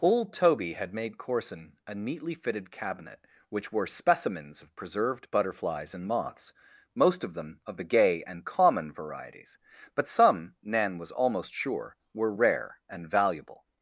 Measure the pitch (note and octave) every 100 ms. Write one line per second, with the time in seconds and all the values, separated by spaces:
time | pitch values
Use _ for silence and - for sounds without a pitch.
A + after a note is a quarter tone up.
0 | E3+ A#3+ G#3 - F3 C3 F2 D#2+ F#2 G#2+
1 | A2+ - - A#2+ - F2 D#2 _ - G2+
2 | A2 E3 E3+ D#3+ B2 G#2 F#2 - A2 F#2+
3 | D#2+ - _ _ _ G#2 - G#2+ F#2+ -
4 | - E3+ - F2 D2 D2+ D2 - F2+ G2+
5 | A#2 B2 - G#2 F#2+ F2 F2+ D#2 D#2 F#2
6 | F#2 A#2 D2 - - _ _ _ _ A#2+
7 | E3 F3+ G#2+ E2 D#2 - - F#2 F2 A#2
8 | G2+ E2 - F2 - - F3+ A2 D#2 D2
9 | D#2 C2+ C2 - - - _ - - -
10 | - - A#3 G2 E2+ _ G#2+ A2+ G2+ F2
11 | E2 - B2+ G2 - - C#3 G2+ A1+ _
12 | _ G#2+ A2 G#2 A#2 C#2+ G#1 - _ F#2+
13 | E2 G2+ G2 D#2+ - - _ _